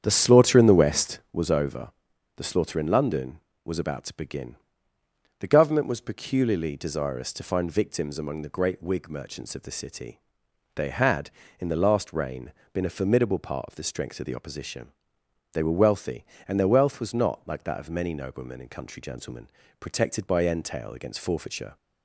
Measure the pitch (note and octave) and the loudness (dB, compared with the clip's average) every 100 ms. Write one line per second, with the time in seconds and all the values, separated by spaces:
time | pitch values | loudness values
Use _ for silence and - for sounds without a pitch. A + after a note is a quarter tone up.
0 | G#2 - - B2 B2 B2+ A2+ F2+ D2 - | 0 0 8 10 10 8 10 8 6 2
1 | - - _ - E2 D2+ C#2+ B1 A#1 _ | -4 -8 _ -4 0 0 0 -6 -14 _
2 | _ _ _ - - F2+ D#2+ E2 D2+ A2 | _ _ _ -12 -4 -2 -2 -4 0 2
3 | C#3 D#2 C2 D#2+ _ _ - E2 D#2 B1+ | 2 -2 -6 -12 _ _ -8 -4 -4 -6
4 | - - D2+ C#2+ A#1+ B1 _ _ _ _ | -10 -12 -10 -8 -10 -16 _ _ _ _
5 | _ _ _ _ - D3 D#3 D3+ C3 A#2 | _ _ _ _ 6 6 8 2 0 -6
6 | - - - C3 A#2+ F#2 D#2+ C#2+ E2 D2+ | -6 -10 -2 0 2 0 -2 -6 -6 -4
7 | C#2+ B1+ - - - F2+ F2 F#2 - - | -4 -4 -10 -12 -4 -2 0 0 -2 -4
8 | D2 C#2+ D2 D#2 D2 F#2 F#2 F#2 E2 F#2 | -6 -6 -8 -8 -10 -2 -2 -2 -4 -6
9 | - D2 C2+ - G#1+ - - - C2 - | -6 -12 -10 -14 -12 -12 -12 -12 -12 -12
10 | A#1+ - _ _ _ _ _ - C#2+ F#2 | -14 -16 _ _ _ _ _ -6 -6 0
11 | C3 D#2 D2 _ - _ F2 E2 G2 G#2+ | 0 0 -6 _ -20 _ -4 2 4 2
12 | - D#2 C2+ B1+ B1+ _ _ F#2+ F2+ - | 0 -6 -6 -8 -14 _ _ -4 -4 -2
13 | G2 A#2+ A2+ F#2 - C2+ - - - - | 2 4 4 -2 -4 -8 -8 -10 -8 -6
14 | C#2+ - C2 B1 - C#2+ C2 C2 A#1 _ | -8 -8 -8 -8 -10 -12 -12 -14 -16 _
15 | _ _ _ _ _ E2 D#2+ E2+ G#2+ G2+ | _ _ _ _ _ -2 0 6 4 4
16 | - A#1+ _ - - G2 F#2+ B2+ C#3 - | -6 -10 _ -20 -4 0 4 4 4 0
17 | A#2 A#2 G#2 - - D2+ E2 - D2 E2+ | -6 0 -2 -2 -10 -8 -6 -8 -6 -4
18 | F2 D2+ C2 C2 B1+ B1+ B1 - B1 - | -4 -6 -8 -10 -12 -12 -12 -14 -14 -14
19 | - B1 - A#1+ A1+ _ _ _ - - | -12 -12 -12 -14 -16 _ _ _ -10 -2
20 | A2+ - - F2 F2 E2 - C2+ G#1+ B1 | 0 -2 0 2 2 0 -4 -10 -10 -10
21 | B1 - - D#2+ - - G1+ - _ _ | -12 -8 -4 -4 -4 -12 -12 -16 _ _